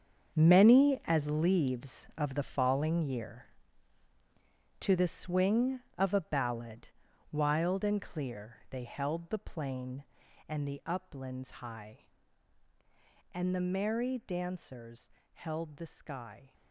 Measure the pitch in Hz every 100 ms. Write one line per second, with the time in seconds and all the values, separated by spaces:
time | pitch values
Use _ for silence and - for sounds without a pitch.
0 | _ _ _ - 160 175 220 254 285 277
1 | - 160 147 151 170 190 135 123 127 -
2 | - - 147 135 131 - 127 135 156 170
3 | 147 127 107 117 - - - - _ _
4 | - _ _ _ _ _ _ _ - 180
5 | 185 - - 180 190 226 254 262 - -
6 | 190 196 - 143 123 117 117 110 - _
7 | _ _ - 151 147 156 170 185 208 208
8 | - 156 135 110 110 - - 131 120 -
9 | 143 165 170 214 - - 139 127 127 131
10 | - _ - - - 151 143 143 - 185
11 | _ 135 131 127 131 - 120 110 107 117
12 | _ _ _ _ _ - - _ _ _
13 | _ _ _ 180 185 180 180 185 208 226
14 | 247 254 - 175 180 180 - 123 117 117
15 | - - _ - 165 156 160 143 165 -
16 | - 135 117 107 135 _ _